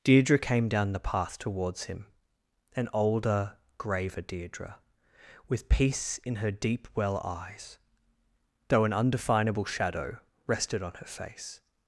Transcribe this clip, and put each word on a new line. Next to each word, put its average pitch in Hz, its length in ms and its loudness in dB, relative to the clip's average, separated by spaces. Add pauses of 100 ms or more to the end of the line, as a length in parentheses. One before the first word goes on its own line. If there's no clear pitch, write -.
Deirdre 135 360 6
came 120 280 2
down 101 260 2
the 98 60 -2
path - 380 -4
towards 92 460 -4
him, 95 240 -10 (680)
an 120 180 -2
older, 107 640 2 (200)
graver 95 440 -2
Deirdre, 87 560 -10 (720)
with - 220 -2
peace - 540 2
in 123 140 -4
her 107 140 0
deep 110 440 -2
well 98 280 0
eyes, 90 540 -10 (920)
though 110 160 6
an 107 80 2
undefinable 110 720 2
shadow 87 540 -4 (280)
rested 110 340 -2
on 87 140 -8
her - 100 -16
face. - 560 -14 (260)